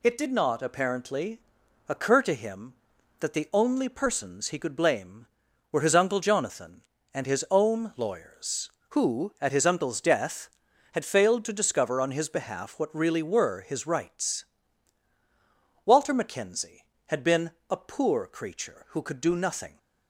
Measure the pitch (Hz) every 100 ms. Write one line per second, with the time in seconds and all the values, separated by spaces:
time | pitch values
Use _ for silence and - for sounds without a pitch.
0 | 233 233 285 247 147 117 127 - 131 127
1 | 123 139 185 226 _ _ _ _ - 147
2 | - 254 247 131 107 95 120 _ _ _
3 | _ _ 151 156 151 202 240 254 262 -
4 | 262 - 190 180 - 147 165 139 165 117
5 | 92 104 120 _ _ _ _ 147 156 165
6 | 185 196 190 202 113 - - 87 _ _
7 | _ 135 131 135 - 190 214 226 226 -
8 | 110 92 - - - - - _ _ 294
9 | 185 117 196 _ 139 139 175 180 139 107
10 | 170 120 135 - - _ _ _ _ 170
11 | - 196 208 240 226 208 196 - 123 131
12 | 131 135 156 165 123 92 - - 151 156
13 | 165 165 156 226 147 95 - 135 151 160
14 | 104 _ - - - _ _ _ _ _
15 | _ _ _ _ _ _ _ _ - 262
16 | 277 262 - 131 95 90 87 - _ _
17 | _ 151 131 170 165 _ _ - - -
18 | 254 127 92 - 104 - - - - 160
19 | - 135 160 175 180 - 78 _ _ _